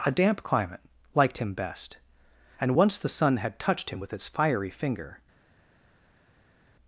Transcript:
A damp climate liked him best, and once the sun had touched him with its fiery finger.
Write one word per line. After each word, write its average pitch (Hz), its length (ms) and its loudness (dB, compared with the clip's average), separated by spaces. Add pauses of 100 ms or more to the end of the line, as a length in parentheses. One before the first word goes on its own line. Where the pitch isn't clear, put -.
A - 60 4
damp 190 320 2
climate 95 380 -2 (340)
liked 139 240 4
him 104 160 -4
best, - 440 -8 (640)
and 127 160 2
once 196 240 4
the - 100 -2
sun 139 280 4
had 104 220 -6
touched - 300 -2
him - 100 -8
with 95 140 -10
its 104 160 -4
fiery 113 440 0
finger. 92 500 -6 (1700)